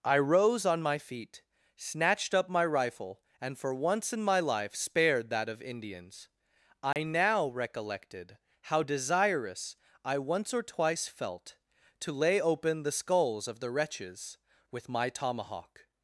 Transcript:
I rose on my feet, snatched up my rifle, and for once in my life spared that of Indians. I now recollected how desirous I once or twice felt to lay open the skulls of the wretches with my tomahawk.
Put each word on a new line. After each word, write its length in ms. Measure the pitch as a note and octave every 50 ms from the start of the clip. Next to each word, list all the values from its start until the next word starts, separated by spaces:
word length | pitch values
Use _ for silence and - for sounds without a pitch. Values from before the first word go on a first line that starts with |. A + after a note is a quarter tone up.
| -
I 140 | B2+ C#3
rose 480 | C#3+ C#3+ C#3 E3 F#3 G#3 A3 A#3+ A#3 F#3
on 160 | F#3 E3 E3
my 160 | D#3+ D3 D3
feet, 460 | D3+ - - B2 A#2+ G#2+ - - - _ _ _ _ _ _ _
snatched 580 | - - - - D#3 D#3+ F3 G#3 - - - -
up 160 | F#3 F#3 F3+
my 160 | F3+ F3 E3+
rifle, 560 | E3 D3+ C#3 B2+ A#2+ - - G#2 F#2 F#2+ _ _ _ _ _
and 160 | B2+ C3 C#3
for 160 | - - C3+
once 400 | C3 C3 C#3+ E3+ G3+ A3 - -
in 120 | B3 A3 G#3+
my 160 | G3+ F#3+ F#3
life 360 | E3+ D3 A#2 G#2 G#2 G#2 -
spared 540 | - - - _ E3 D#3+ D#3+ C#3+ A#2+ A2+ A2+
that 180 | A#2 A2 A2
of 140 | A2 A2+ A2+
Indians. 640 | A#2+ B2+ A#2+ A#2+ G#2+ G#2 F#2+ F2 F2 F#2 - - - _ _ _ _ _ _ _ _ _ _ _
I 220 | - C#3 C#3+ D3+ D#3
now 460 | D#3+ D#3+ E3 F#3 G#3 A3 G#3 D#3+ C3+
recollected 920 | A#2+ B2 A#2+ A#2 - A#2+ G#2+ G#2 G2+ F#2+ - _ - F#2 F2 F2+ G#2 _ _ _ _ _ _
how 180 | - D#3 D#3
desirous 960 | D#3 C3+ D3 C#3 B2+ C3 E3+ F3+ G3+ G#3 F#3 D3 A2+ F#2+ F2+ - - - - _ _ _ _ _ -
I 120 | C3 C#3
once 360 | C#3+ C3+ C3+ E3+ G3 G#3+ - -
or 100 | A#3+ A3
twice 460 | - - - D#3+ D#3+ E3 D#3+ - -
felt 480 | - - B2 G2+ F2+ - _ - - _ _ _ _ _ _ _ _ _
to 140 | - - D3
lay 260 | C3+ D3+ E3 G3 G3+
open 440 | D#3 E3 D#3+ D3 - D#3+ D#3+ D#3+ D3
the 100 | D3 C#3
skulls 520 | - - - F#3 F3+ D#3+ B2 A2 G#2+ G#2
of 140 | A#2+ A2 A2+
the 120 | B2+ A#2+
wretches 680 | B2 C#3+ D#3 D#3 - - G2 F#2 F#2 F#2+ - - - _ _ _ _ _ _ _
with 160 | - B2 -
my 220 | - B2 A#2 A#2+ C3
tomahawk. 800 | - - C#3 B2+ A#2+ A#2 G2+ - G#2+ F2 - _ _ - - _ _ _